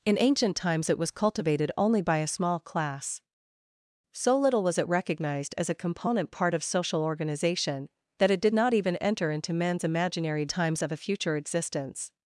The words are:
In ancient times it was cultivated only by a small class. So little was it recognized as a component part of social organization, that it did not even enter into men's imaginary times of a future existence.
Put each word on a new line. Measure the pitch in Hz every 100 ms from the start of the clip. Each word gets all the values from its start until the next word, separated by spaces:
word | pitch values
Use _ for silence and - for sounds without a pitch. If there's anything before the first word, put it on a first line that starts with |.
In | - 208
ancient | 254 277 220 170
times | 180 165 160
it | 165
was | 165
cultivated | - 214 - 160 151 151 -
only | 208 220
by | 175 160
a | 156
small | - 175 170
class. | - 175 151 139 - - _ _ _ _ _ _ _ _ _
So | - 247
little | 269 277 240
was | 180 170
it | 165
recognized | 175 - 160 151 143 139 -
as | 175
a |
component | 165 175 175 233 233 160
part | - 175
of | 170
social | - 180 170 165
organization, | 156 156 156 147 170 175 - 139 143 _ _ _
that | 196
it | 190
did | 214
not | 220 247
even | 226 185 175
enter | 202 214 160
into | 151 -
men's | 170 175 175
imaginary | 165 165 175 170 160 151 147
times | 185 165 160
of | 151
a | 156
future | - 196 170 151
existence. | 143 170 - 151 135 - - _ _